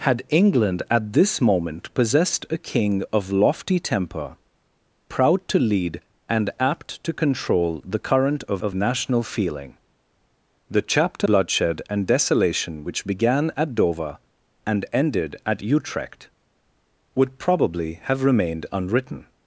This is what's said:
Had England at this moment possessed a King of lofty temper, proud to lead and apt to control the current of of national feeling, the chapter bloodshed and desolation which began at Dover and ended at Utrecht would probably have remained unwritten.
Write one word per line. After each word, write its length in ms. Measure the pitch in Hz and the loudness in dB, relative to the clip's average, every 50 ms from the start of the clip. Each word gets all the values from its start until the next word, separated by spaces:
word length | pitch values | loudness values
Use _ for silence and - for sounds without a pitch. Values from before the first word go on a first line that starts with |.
Had 220 | - 139 127 117 - _ | 2 2 0 0 -2 _
England 520 | 147 165 202 208 160 127 107 98 92 87 - _ | 2 4 4 4 4 4 2 2 0 -2 -2 _
at 240 | 117 117 107 107 104 | 0 0 0 2 2
this 260 | 139 190 208 - - | 2 2 2 2 2
moment 540 | 131 110 98 87 85 82 78 85 - - _ | 2 4 4 2 0 -4 -8 -10 -12 -4 _
possessed 540 | - 120 110 117 147 180 - - - - - | 0 0 2 2 2 2 2 -2 -6 -4 -6
a 80 | 165 | -6
King 460 | 165 - - - 123 107 104 101 98 95 - - | -6 -6 -2 -2 0 0 2 0 0 -2 0 -2
of 180 | 107 95 92 | -2 0 0
lofty 480 | 98 98 101 123 156 - - - 185 175 | 2 4 4 4 2 0 -2 -2 -2 -2
temper, 560 | - - 131 101 92 82 - 82 73 67 65 _ _ _ _ _ _ _ _ _ _ _ _ _ _ _ | 0 -2 -2 -2 -2 -4 -6 -8 -8 -8 -10 _ _ _ _ _ _ _ _ _ _ _ _ _ _ _
proud 380 | - - 131 139 175 190 _ - | 0 2 2 4 2 0 _ -2
to 100 | - 175 | 0 0
lead 420 | 127 110 104 98 90 85 80 85 _ _ _ _ _ | 2 2 2 0 0 -2 -6 -8 _ _ _ _ _
and 220 | - 117 110 107 101 - - | -2 0 0 0 -2 -2 -2
apt 440 | 131 135 - _ - - - - - | -2 -2 -2 _ -10 -16 -16 -8 -8
to 100 | - 160 | -8 -4
control 720 | - 160 147 131 - - - 104 90 85 85 82 76 - | 0 0 0 0 -2 0 0 2 2 2 0 -2 -6 -6
the 140 | 90 101 104 | -6 -6 -6
current 440 | - - 139 131 131 139 147 143 - | 0 0 2 2 2 0 -2 -4 -4
of 180 | - 104 92 | -4 -4 -2
of 180 | 101 104 92 | -2 -4 -2
national 480 | 95 101 113 127 - - - 123 120 117 | 0 0 0 0 -2 -2 0 0 0 0
feeling, 560 | - - - 98 85 76 71 69 65 - _ _ _ _ _ _ _ _ _ _ _ _ _ _ _ _ _ _ _ | -2 -4 -2 -2 -2 -2 -6 -10 -12 -18 _ _ _ _ _ _ _ _ _ _ _ _ _ _ _ _ _ _ _
the 140 | - 104 - | 0 0 0
chapter 460 | - - 143 165 180 - - - | 2 2 2 2 2 0 -2 2
bloodshed 560 | 147 104 98 95 - - - 90 85 80 76 - - | 4 4 4 4 2 0 0 0 0 -2 -4 -6 -4
and 160 | 104 101 98 | -2 -2 2
desolation 760 | 90 120 139 - - 156 120 98 87 82 - - - 80 76 76 | 2 2 0 2 0 2 2 2 2 0 -2 -6 -6 -8 -8 -8
which 220 | 85 82 - - | -8 -8 -6 -4
began 460 | 98 98 92 113 117 131 143 151 165 - | -4 -2 0 2 2 2 0 0 -2 -2
at 200 | - 160 151 120 | -4 -4 -2 0
Dover 420 | 107 95 87 82 80 80 73 73 - _ _ _ _ _ _ _ _ _ | 2 2 2 2 -2 -6 -8 -8 -14 _ _ _ _ _ _ _ _ _
and 180 | 110 107 101 95 - | -2 -2 -2 -2 -2
ended 440 | - 127 151 160 113 92 80 76 73 - _ | -2 0 0 2 0 0 -2 -2 -8 -6 _
at 160 | 110 107 - | -4 -4 -2
Utrecht 680 | - 107 139 156 - - - - - - - _ - _ _ _ _ _ _ _ _ _ _ _ _ _ _ _ _ _ _ | 0 0 0 0 0 -4 -8 -8 -8 -8 -14 _ -20 _ _ _ _ _ _ _ _ _ _ _ _ _ _ _ _ _ _
would 240 | 131 135 131 - | 0 0 0 0
probably 640 | _ - - 180 170 135 90 82 87 82 80 82 - | _ 0 0 2 2 2 0 0 -4 -4 -4 -6 -8
have 220 | - - 135 135 131 | -4 -4 -2 0 2
remained 420 | 135 131 107 92 85 82 82 - - | 2 4 4 2 0 -2 -6 -8 -6
unwritten. 560 | - 95 92 92 107 127 131 - 147 135 - _ _ _ _ | -6 -4 -2 0 0 -2 -2 -2 -12 -14 -14 _ _ _ _